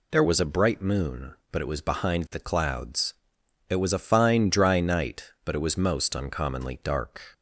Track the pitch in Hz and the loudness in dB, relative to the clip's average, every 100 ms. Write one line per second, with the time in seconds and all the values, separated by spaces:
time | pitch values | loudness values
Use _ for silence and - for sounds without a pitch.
0 | _ 156 156 85 78 87 107 - 95 101 | _ 2 2 2 0 2 2 2 -2 0
1 | 78 62 67 - _ 80 67 76 - - | -2 -4 -12 -16 _ -6 -4 -4 -4 -2
2 | 95 87 82 - - 87 76 64 60 - | 0 0 -2 -8 -2 0 0 -4 -6 -6
3 | - - _ _ _ _ _ 95 92 92 | -6 -8 _ _ _ _ _ 0 0 -2
4 | - 113 117 117 104 95 95 92 87 87 | 2 4 6 4 2 4 4 4 2 0
5 | 67 - - _ - 78 80 92 95 73 | -2 -8 -20 _ -6 -2 -2 0 0 0
6 | - 67 69 - 73 65 64 64 - 69 | -4 -4 -8 -4 -4 -4 -6 -8 -4 -4
7 | 57 - - _ | -4 -14 -20 _